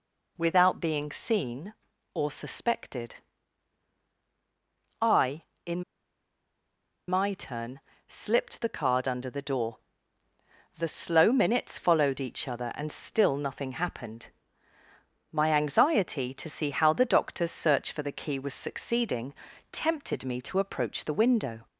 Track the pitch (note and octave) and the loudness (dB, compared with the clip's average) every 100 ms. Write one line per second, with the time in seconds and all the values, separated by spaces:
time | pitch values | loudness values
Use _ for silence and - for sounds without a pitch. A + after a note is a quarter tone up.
0 | _ _ _ - E3 F3+ F3+ D#3+ E3 D3+ | _ _ _ -2 2 6 4 2 -2 -2
1 | D3 - - A3 B2 A#2+ F3+ - _ _ | -2 -4 0 0 0 -6 -10 -14 _ _
2 | _ E3+ D3 - C#3+ - - - - B2+ | _ -4 -2 -2 -2 -2 0 -2 -4 -8
3 | A#2 - _ _ _ _ _ _ _ _ | -8 -12 _ _ _ _ _ _ _ _
4 | _ _ _ _ _ _ _ _ _ _ | _ _ _ _ _ _ _ _ _ _
5 | A3+ F3+ C3 D#3 _ _ - F3 F3 _ | 2 4 2 -2 _ _ -6 -6 -6 _
6 | _ _ _ _ _ _ _ _ _ _ | _ _ _ _ _ _ _ _ _ _
7 | - F#3 G3+ F#3+ - A#2+ A#2 C3+ _ _ | -2 0 0 -4 -6 -6 -6 -10 _ _
8 | _ - - A3+ - - A3+ - C#3+ B2+ | _ -6 0 0 0 -6 -6 0 2 2
9 | C3 B2 B2+ C#3 C#3 C3 A2+ A2+ _ _ | 0 -2 -4 -6 -2 -2 -2 -6 _ _
10 | _ _ _ _ _ _ _ - E3 - | _ _ _ _ _ _ _ -6 -4 -2
11 | - E3 F#3 C4 F3+ A#3+ - - - E3 | 2 6 6 6 2 0 -2 -2 2 4
12 | C#3+ C3+ C3 - - A#2+ A#2+ - D3+ - | 4 0 -4 -4 -6 -4 -6 -4 -2 -2
13 | - - F#3 C#3 C#3+ - C3+ C3 F3+ - | 0 4 4 2 -4 -4 -8 -4 -6 -4
14 | A2 A2+ - _ _ _ _ _ _ - | -12 -12 -16 _ _ _ _ _ _ -20
15 | _ _ _ D3+ D#3 D3+ D3 G#3+ D4 C4+ | _ _ _ -2 2 2 2 4 4 2
16 | F3+ - B2+ C3+ D#3+ - D3 - D#3 D#3+ | 0 -4 -4 -4 -4 -2 -2 2 2 4
17 | - E3+ - - E3+ - D#3 C#3+ - - | 4 4 2 -4 -2 2 2 2 0 -6
18 | C#3 - - C#3 C#3 - - - - A#3 | -6 -6 -6 -4 -2 -2 -2 -2 -2 -2
19 | A#3 A#2+ B2+ - - - _ - D#4 E4 | -2 -4 -6 -12 -20 -20 _ -2 -2 -2
20 | - C3 C3 B2 - F#3 G3 - A#2 - | -4 -4 -4 -6 -2 -2 -2 -2 -2 -2
21 | - D3+ A#3+ A#3 C3+ A2+ - | -4 2 4 2 0 -8 -14